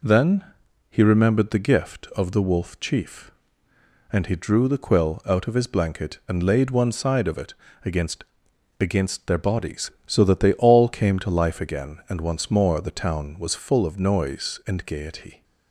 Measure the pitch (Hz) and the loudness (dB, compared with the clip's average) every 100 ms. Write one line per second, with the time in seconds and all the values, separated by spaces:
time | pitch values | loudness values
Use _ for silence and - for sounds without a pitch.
0 | 107 110 156 196 - _ _ _ _ - | 4 4 4 0 -2 _ _ _ _ 4
1 | 107 107 113 110 107 104 98 110 - - | 6 6 4 2 0 -2 2 0 0 -18
2 | - - 92 104 95 87 85 - - 135 | -10 -6 -2 -2 0 -2 -2 -12 -4 -4
3 | 82 - - _ _ _ _ _ _ _ | -6 -16 -20 _ _ _ _ _ _ _
4 | _ 104 85 85 - 107 131 139 - 92 | _ -4 -2 -6 0 2 2 -2 2 2
5 | 80 80 - 92 - 120 117 98 82 - | 2 -4 -2 -2 0 -4 -2 -2 -2 -6
6 | 78 - - 90 90 113 131 123 120 - | -10 -10 -6 -2 2 2 2 0 0 -2
7 | 135 135 90 76 - - - _ - 87 | -2 -2 -2 -6 -12 -16 -20 _ -4 -2
8 | 82 - - _ _ _ _ _ 92 101 | -2 -6 -16 _ _ _ _ _ -2 0
9 | 95 - - 85 98 113 78 - - _ | -2 -6 -4 -2 0 -2 -6 -10 -14 _
10 | - - 95 92 101 - 120 120 120 - | -4 2 4 4 2 4 6 6 4 0
11 | 101 95 104 87 85 - 78 73 69 76 | 0 0 -2 0 0 -2 -8 -8 -10 -16
12 | _ 87 82 82 - 104 98 78 104 - | _ -6 -6 -6 -2 2 2 0 -4 -6
13 | 92 78 73 80 82 - - 131 87 98 | -4 -4 -8 -10 -8 -8 -2 0 0 -2
14 | 95 101 69 67 - - - 92 - 76 | 0 0 -2 -6 -10 -10 -8 -8 -6 -10
15 | 76 - - - _ _ _ | -10 -14 -20 -20 _ _ _